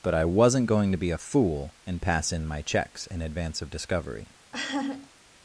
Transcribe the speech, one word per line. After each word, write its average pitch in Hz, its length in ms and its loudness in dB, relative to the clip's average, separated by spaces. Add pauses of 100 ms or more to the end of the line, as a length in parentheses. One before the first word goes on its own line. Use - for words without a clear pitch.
But 87 120 2
I 80 100 4
wasn't 117 400 6
going 107 260 4
to 92 60 2
be 87 140 0
a 80 80 -2
fool 78 560 0 (100)
and 90 160 -4
pass 82 300 0
in 80 160 -4
my 76 160 -6
checks - 420 -2
in 87 160 -6
advance 80 400 -4
of 73 80 -10
discovery. 73 580 -4 (1160)